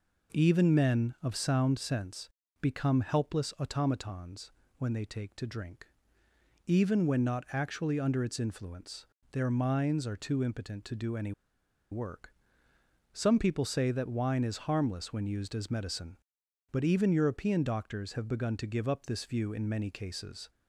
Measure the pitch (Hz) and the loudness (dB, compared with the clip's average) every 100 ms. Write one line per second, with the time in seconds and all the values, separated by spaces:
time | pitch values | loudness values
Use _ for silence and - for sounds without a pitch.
0 | _ _ _ 147 165 170 175 151 135 117 | _ _ _ 4 6 6 6 6 6 4
1 | 117 - 127 - - 131 131 135 - 123 | 0 -2 -6 -2 2 2 4 0 -2 -4
2 | 95 - - _ _ _ 139 - 139 131 | -4 -12 -16 _ _ _ -2 0 2 2
3 | 117 151 147 156 143 - 135 139 143 123 | 2 0 0 -2 -4 -6 -6 -2 -2 -2
4 | 113 92 87 98 - _ _ _ 123 113 | -6 -10 -12 -14 -18 _ _ _ -4 -4
5 | 107 113 101 - 117 113 90 110 - _ | -4 -8 -10 -10 -8 -8 -10 -14 -20 _
6 | _ _ _ _ _ _ - 180 196 214 | _ _ _ _ _ _ 2 4 4 4
7 | 165 127 123 123 - 135 143 - 160 147 | 4 4 2 0 -4 -4 -4 -4 -2 0
8 | 135 131 120 - 113 - 90 87 - - | 2 2 0 -2 -4 -4 -12 -12 -14 -16
9 | - _ _ 135 127 120 127 135 143 151 | -18 _ _ -2 0 2 2 2 2 0
10 | 123 101 - 139 127 113 101 101 - 110 | -2 -8 -2 0 0 -2 -8 -10 -8 -6
11 | 113 113 104 101 _ _ _ _ _ 107 | -4 -2 -4 -6 _ _ _ _ _ -8
12 | 107 85 - _ _ _ _ _ _ _ | -6 -10 -20 _ _ _ _ _ _ _
13 | _ - 202 226 190 151 131 - 127 127 | _ 0 4 6 4 2 0 2 2 0
14 | 123 117 127 131 117 104 - 156 139 87 | -2 0 2 2 0 -2 0 2 2 -2
15 | - 110 101 101 98 113 101 117 95 - | -6 -4 -2 -2 -4 -6 -2 -4 -4 -8
16 | 85 95 _ _ _ _ _ 131 151 190 | -10 -14 _ _ _ _ _ 0 2 4
17 | 202 160 151 127 202 190 127 110 - 104 | 4 4 4 2 0 2 2 -2 -4 -8
18 | 101 - 110 123 120 110 110 117 117 139 | -6 -6 -4 -2 -2 -2 -2 -2 0 -2
19 | - 113 - 120 107 110 107 110 101 - | -4 -6 -2 -2 -2 -2 -2 -2 -4 -6
20 | 95 - 98 - - _ | -8 -8 -12 -14 -18 _